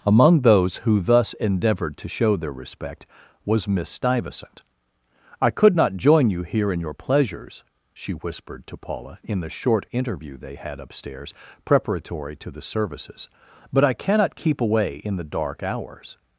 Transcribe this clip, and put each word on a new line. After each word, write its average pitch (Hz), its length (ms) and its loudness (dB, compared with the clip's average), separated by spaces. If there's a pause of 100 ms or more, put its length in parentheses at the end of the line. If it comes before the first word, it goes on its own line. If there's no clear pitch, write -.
Among 131 380 6
those 101 360 6
who 107 220 2
thus 117 340 2
endeavored 95 640 0
to - 100 -12
show 107 320 0
their 78 160 -6
respect 67 520 -12 (400)
was 104 220 0
Miss 92 220 0
Stuyvesant. - 720 -6 (800)
"I 123 100 4
could 202 260 4
not 113 220 0
join 131 320 6
you 87 140 0
here 104 280 -2
in 90 80 -2
your 82 140 -4
pleasures," - 720 -4 (300)
she - 180 -10
whispered 76 560 -10
to - 80 -12
Paula 69 480 -10
in 101 160 -4
the 82 100 -6
short 110 440 0
interview 82 420 -6
they 69 200 -12
had 69 260 -10
upstairs, 69 520 -14 (300)
preparatory 82 720 -2
to - 160 -12
the 76 100 -14
services, - 680 -8 (420)
"but 135 140 4
I 131 80 2
cannot 196 420 2
keep - 240 0
away 104 460 0
in 104 100 -2
the 90 80 -4
dark 76 400 -4
hours!" 98 540 -8 (220)